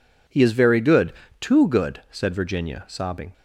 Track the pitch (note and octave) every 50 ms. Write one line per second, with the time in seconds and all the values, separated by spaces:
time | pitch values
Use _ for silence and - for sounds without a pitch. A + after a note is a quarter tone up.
0 | _ _ _ _ _ _ _ D3 B2+ A#2 A2 B2 B2 A#2+ A#2+ A#2 A2+ C#3+ E3 C3
1 | F2 D#2+ - - - _ _ _ - - C4 D#4 C#4+ F3+ A#2+ G#2 E2+ D2 C2+ -
2 | _ _ - - - F#2+ F2 G2 F#2 F2 G2 F2 E2+ D#2+ C2 - - _ - -
3 | F#2+ F2+ F2+ F2 D#2+ - - _